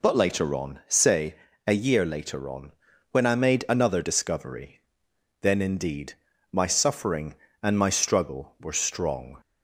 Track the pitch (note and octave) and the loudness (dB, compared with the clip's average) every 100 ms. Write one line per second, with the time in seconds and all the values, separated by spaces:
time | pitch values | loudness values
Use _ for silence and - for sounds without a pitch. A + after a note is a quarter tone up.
0 | - C3 F2+ - D#2+ C#2 C#2 C2+ _ - | 4 4 2 0 -2 -2 -6 -12 _ 2
1 | - E2+ D#2 - _ _ - G#2 B2+ A#2+ | 4 4 -2 -8 _ _ 0 0 2 2
2 | F2 D2+ - C#2+ C2+ C2 C#2 _ _ _ | 2 -4 -8 -10 -10 -12 -14 _ _ _
3 | _ C3 B2 A#2+ C3 B2+ - A#2+ A#2+ F#2 | _ 2 2 4 4 2 2 2 2 2
4 | D#2 - - D#2+ C2+ B1 C#2 _ _ _ | 0 -2 -2 -6 -6 -14 -14 _ _ _
5 | _ _ _ _ G2 G2 F#2+ F#2+ E2+ C#2+ | _ _ _ _ 2 2 0 -2 -4 -6
6 | C#2+ - _ _ _ F#2+ F#2 - C#3+ - | -10 -18 _ _ _ -2 0 2 0 0
7 | G#2 D#2+ D2+ - _ _ G#2 G2+ G2 - | -4 -4 -6 -12 _ _ -2 2 2 0
8 | - G2+ E2 C2+ C#2 _ D#2+ - - - | 2 2 0 -8 -14 _ -8 -4 -4 -2
9 | E2 C2 B1 D2 _ _ | -4 -4 -10 -20 _ _